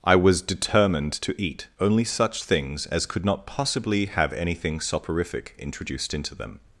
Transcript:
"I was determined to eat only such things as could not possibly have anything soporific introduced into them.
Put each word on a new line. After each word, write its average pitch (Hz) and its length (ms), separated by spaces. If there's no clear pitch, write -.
"I 92 120
was 92 260
determined 87 800
to - 180
eat 92 280
only 107 240
such - 400
things 73 440
as 82 180
could - 180
not 98 220
possibly 107 640
have 76 260
anything 82 460
soporific - 800
introduced - 560
into 73 180
them. 53 280